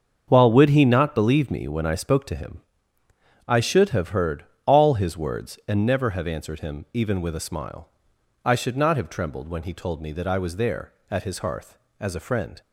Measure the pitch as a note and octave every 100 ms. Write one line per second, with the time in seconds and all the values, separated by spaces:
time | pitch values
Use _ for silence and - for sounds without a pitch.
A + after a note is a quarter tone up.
0 | _ _ _ B2+ B2 A#2 D3 D3 C3+ B2
1 | D3 - G#2+ D3 C3+ - B1+ D2+ D#2+ D#2+
2 | - C#3 - C#2+ - E2 _ _ _ _
3 | _ _ _ _ - A#2+ - F#3 G3+ G#2
4 | E2+ G#2 E2 D2 - _ - C#3+ D3+ A2+
5 | F2+ D#2+ D2+ A#1 - - - G#2 A2 C3
6 | B2 F#2 E2 D#2 - D#2 D#2+ D2 - A#2+
7 | G#2+ F#2+ E2+ D#2 - E2 A1+ - E2 _
8 | _ _ _ _ B2 A#2+ C3 B2 D3+ D3+
9 | E2 - E2 C2 D2+ E2 E2 E2+ F#2 D#2
10 | D#2 D2+ F2+ F#2+ F#2 F2 A#2 D#2 - _
11 | _ F#2+ G2+ F2+ F#2 A1+ - _ _ _
12 | G#2 E2+ - B2 C2 F2 _